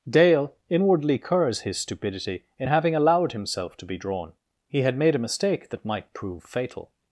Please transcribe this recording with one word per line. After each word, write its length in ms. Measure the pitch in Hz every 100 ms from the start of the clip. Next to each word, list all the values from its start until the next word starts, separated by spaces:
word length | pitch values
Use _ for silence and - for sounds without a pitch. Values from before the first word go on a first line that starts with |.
| -
Dale 440 | 151 175 156 143 _ _
inwardly 480 | 196 196 175 147 131
curs 440 | - 180 147 104
his 160 | 104 90
stupidity 680 | - 98 104 95 - 92 _ _
in 120 | 131
having 280 | 151 165
allowed 380 | 160 151 175 170
himself 440 | 110 98 - 87 -
to 80 | 90
be 120 | 92
drawn. 340 | 98 95 82 _ _ _ _
He 140 | 143
had 140 | 131 127
made 200 | 160 151
a 20 |
mistake 520 | 117 - 202 175 -
that 140 | -
might 300 | 110 104 -
prove 300 | - 98 87
fatal. 460 | - 123 127 - - _ _